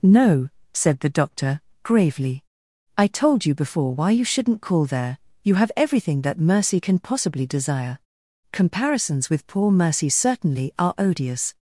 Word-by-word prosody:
"No," 190 - +6 0.2
said 155 -6 +2
the 150 - -1
doctor, 140 -1 -2 0.2
gravely. 140 - +1 0.5
"I 205 0 +5
told 270 - +2
you 150 - +2
before 140 -1 -3
why 155 +9 0
you 235 +2 +3
shouldn't 240 -3 0
call 165 -5 +1
there. 130 -1 -5 0.2
You 200 -2 +3
have 225 +4 +2
everything 230 - +1
that 140 +3 -3
Mercy 190 +3 +3
can 185 +1 +1
possibly 185 - -3
desire. 130 -1 -4 0.5
Comparisons 185 - 0
with 155 -4 -2
poor 205 +1 0
Mercy 165 -5 +2
certainly 155 - +1
are 175 0 +1
odious. 140 -11 -1
165 Hz, 150 wpm, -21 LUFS, 140-205 Hz, 0.5 s, No